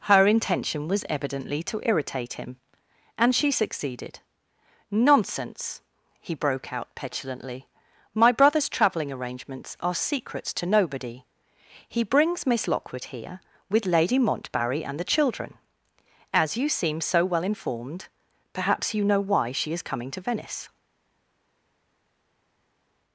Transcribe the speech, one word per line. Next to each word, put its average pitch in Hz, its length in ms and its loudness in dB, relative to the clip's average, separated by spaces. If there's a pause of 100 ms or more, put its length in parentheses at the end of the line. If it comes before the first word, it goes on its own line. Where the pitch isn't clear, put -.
Her 196 200 8
intention 170 600 0
was 196 220 -2
evidently 139 540 -4
to - 200 -6
irritate 139 500 -2
him; 127 240 -8 (640)
and 240 160 4
she 285 160 2
succeeded. 139 720 -6 (680)
'Nonsense!' 214 920 2 (380)
he - 140 -8
broke 135 400 -2
out - 220 -8
petulantly. 131 720 -8 (480)
'My 226 160 8
brother's 285 360 6
travelling 160 440 0
arrangements 127 680 -8
are 180 140 0
secrets - 600 -4
to - 120 -4
nobody. 135 580 0 (640)
He 233 160 -2
brings 320 440 2
Miss 240 200 0
Lockwood - 460 -4
here, 151 280 -10 (280)
with 214 160 2
Lady 180 320 4
Montbarry 131 680 0
and 143 160 -6
the 175 120 -4
children. - 480 0 (720)
As 165 240 2
you 269 100 0
seem 160 320 -2
so 170 240 2
well 175 200 0
informed, 147 640 -4 (460)
perhaps 185 420 -2
you 208 80 2
know 202 180 4
why 165 300 0
she 151 200 -4
is 170 120 -6
coming 123 260 -6
to 180 120 -10
Venice?' - 500 -6 (2500)